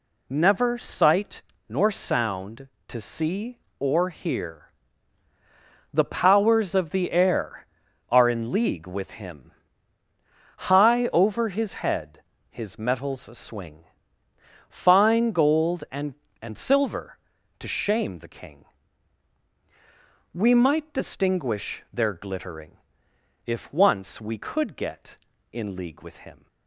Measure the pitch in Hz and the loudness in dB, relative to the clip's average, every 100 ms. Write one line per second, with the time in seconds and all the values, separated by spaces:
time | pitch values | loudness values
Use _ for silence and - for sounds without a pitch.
0 | _ _ _ 139 175 196 240 240 - - | _ _ _ 2 2 4 0 -2 -8 4
1 | 156 175 208 - _ _ _ 113 208 - | 4 4 -2 -16 _ _ _ 0 0 0
2 | - 135 113 95 98 113 135 _ - 120 | -2 0 0 -2 -6 -12 -18 _ -10 -10
3 | - - 160 190 233 247 _ _ 139 151 | -8 -4 -2 -2 -6 -12 _ _ 0 0
4 | 180 - 175 120 85 80 - _ _ _ | 0 -4 -4 -4 -4 -10 -20 _ _ _
5 | _ _ _ _ _ _ _ _ _ 147 | _ _ _ _ _ _ _ _ _ 0
6 | 151 - 180 202 208 220 190 190 160 190 | 0 2 4 6 4 2 2 -2 0 -2
7 | 180 170 185 123 76 - _ _ _ _ | 0 2 2 0 -2 -12 _ _ _ _
8 | _ 127 120 117 113 185 233 87 87 95 | _ 4 4 0 -2 0 -2 -4 -6 -6
9 | 95 - 98 76 64 _ _ _ _ _ | -6 -10 -12 -12 -18 _ _ _ _ _
10 | _ _ _ _ _ - - 185 220 240 | _ _ _ _ _ -14 4 6 6 4
11 | 247 165 202 214 226 180 220 - 151 95 | 0 2 2 0 -4 -2 -6 -4 -2 -2
12 | 76 - _ _ _ - 107 - 113 127 | -6 -20 _ _ _ -10 -8 -4 -2 -2
13 | 139 131 - 117 - 107 85 78 _ _ | -4 -8 -10 -14 -10 -10 -10 -14 _ _
14 | _ _ _ _ _ - _ - - 185 | _ _ _ _ _ -20 _ 0 4 6
15 | 214 226 233 170 151 156 160 175 - 143 | 6 4 2 2 4 4 2 -2 -6 -6
16 | 147 - _ _ 113 104 - 277 269 101 | -8 -10 _ _ -12 -10 0 2 2 -4
17 | 76 - _ _ _ _ 110 - - 220 | -10 -20 _ _ _ _ -8 -4 -2 -2
18 | 147 87 80 - 80 71 _ _ _ _ | -2 -8 -14 -16 -18 -18 _ _ _ _
19 | _ _ _ _ _ _ _ _ _ _ | _ _ _ _ _ _ _ _ _ _
20 | _ _ _ 170 233 240 254 311 302 262 | _ _ _ 0 4 6 4 2 -2 -6
21 | 277 - 190 185 131 104 - - _ - | -6 0 0 2 0 -2 -4 -12 _ -2
22 | 110 90 101 92 92 78 78 _ _ _ | -2 -2 -6 -6 -6 -10 -14 _ _ _
23 | _ _ _ _ - 117 - 143 196 104 | _ _ _ _ -6 -6 -4 4 4 4
24 | 95 - 110 110 - - 262 123 90 78 | -6 -8 -6 -6 -4 -4 -4 -4 -6 -6
25 | - - _ _ _ 120 107 92 87 78 | -20 -20 _ _ _ -6 -6 -6 -8 -10
26 | 85 - - 71 _ _ | -16 -16 -20 -20 _ _